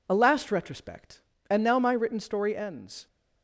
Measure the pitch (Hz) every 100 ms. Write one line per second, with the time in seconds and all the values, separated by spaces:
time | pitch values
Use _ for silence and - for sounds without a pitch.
0 | - 196 240 294 - 190 - - - 87
1 | _ - _ _ _ 202 220 254 247 247
2 | 226 226 - 202 208 - 208 135 101 -
3 | - _ _ _